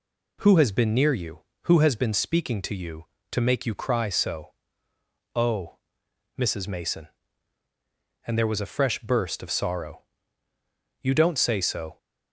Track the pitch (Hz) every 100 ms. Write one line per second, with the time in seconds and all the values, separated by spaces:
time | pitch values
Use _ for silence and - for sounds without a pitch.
0 | _ _ _ _ 208 175 127 98 113 113
1 | 147 120 82 78 _ _ - 165 156 117
2 | 117 104 - 170 160 107 - 98 85 80
3 | - _ _ - 120 127 117 104 - 120
4 | 110 - 101 82 78 _ _ _ _ _
5 | _ _ _ 120 120 107 90 _ _ _
6 | _ _ _ - 123 101 95 92 85 -
7 | 76 _ _ _ _ _ _ _ _ _
8 | _ _ - 113 113 107 101 - 135 -
9 | 107 123 90 - - - 92 90 78 78
10 | _ _ _ _ _ _ _ _ _ _
11 | 127 135 165 147 - 107 - 85 80 -
12 | _ _ _